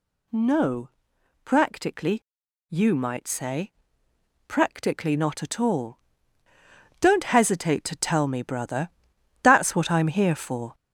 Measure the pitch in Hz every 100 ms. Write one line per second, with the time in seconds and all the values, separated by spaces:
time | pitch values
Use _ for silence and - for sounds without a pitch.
0 | _ _ _ 226 233 302 165 123 127 _
1 | _ _ _ _ - - - - - -
2 | 151 214 _ _ _ _ _ 160 220 147
3 | 123 123 - - 127 135 202 _ _ _
4 | _ _ _ _ _ - - - 190 -
5 | 160 147 156 - 160 - 240 165 113 -
6 | _ _ _ _ _ _ _ - _ _
7 | - - - 240 220 185 170 147 - 156
8 | - 156 143 127 123 127 120 123 165 _
9 | _ _ _ _ 160 165 143 175 165 165
10 | 160 185 190 151 - 123 117 - _